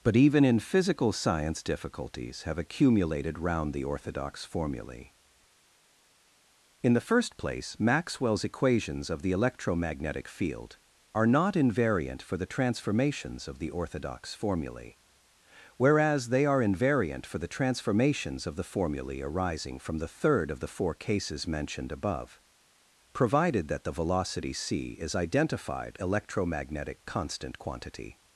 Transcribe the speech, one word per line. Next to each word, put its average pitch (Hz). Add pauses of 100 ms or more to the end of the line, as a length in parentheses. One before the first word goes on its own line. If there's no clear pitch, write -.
But 104
even 143
in 123
physical 170
science 80
difficulties 65
have 78
accumulated 82
round 80
the 69
orthodox 69
formulae. 62 (1700)
In 120
the 117
first 233
place -
Maxwell's 117
equations 101
of 78
the 92
electromagnetic 82
field 58 (360)
are 110
not 165
invariant 107
for -
the 90
transformations 117
of 69
the 78
orthodox 73
formulae; 64 (800)
whereas 147
they 131
are 139
invariant 101
for -
the 82
transformations 120
of 78
the 90
formulae 69
arising 76
from 78
the 80
third 113
of 67
the 71
four 87
cases 92
mentioned 73
above, 71 (720)
provided 131
that -
the 78
velocity 85
c 62
is 82
identified 87
electromagnetic 80
constant -
quantity. - (180)